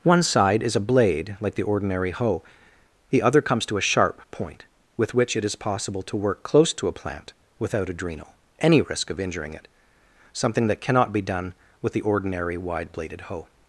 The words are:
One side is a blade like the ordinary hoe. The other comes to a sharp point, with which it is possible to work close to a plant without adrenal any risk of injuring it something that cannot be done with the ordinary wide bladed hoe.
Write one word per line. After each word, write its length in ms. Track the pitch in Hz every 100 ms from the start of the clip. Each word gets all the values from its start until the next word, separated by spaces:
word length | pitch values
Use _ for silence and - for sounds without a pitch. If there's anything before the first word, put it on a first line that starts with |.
One 200 | 170 175
side 400 | 165 117 98 107
is 120 | 120
a 40 | 107
blade 560 | 104 127 107 76 80 98
like 140 | 101
the 100 | -
ordinary 460 | 98 104 98 92 92
hoe. 320 | 85 120 85 - _ _ _ _ _ _
The 100 | 131
other 180 | 107 143
comes 280 | - 117 -
to 100 | 104
a 40 |
sharp 420 | - - 95 - -
point, 340 | - 82 - - _ _ -
with 160 | 110
which 220 | 120 123
it 100 | 113
is 100 | 104
possible 460 | - 110 98 - 95
to 140 | - 107
work 240 | 101 92
close 320 | - 147 165
to 140 | - 90
a 60 |
plant 420 | - - 71 - _ _ _
without 300 | 110 113 92
adrenal 460 | 85 87 78 - _ _ _
any 200 | 156 156
risk 280 | - 85 -
of 120 | 82
injuring 320 | 95 85 76
it 140 | 80 - _ _ _ _ _ _
something 360 | - 120 110 113
that 140 | 101
cannot 300 | - 127 113
be 100 | 104
done 320 | 98 92 90 - _ _
with 120 | 113
the 80 | 113
ordinary 560 | 107 104 98 90 87 87
wide 340 | 90 82 82
bladed 300 | - 80 87
hoe. 280 | - 90 - _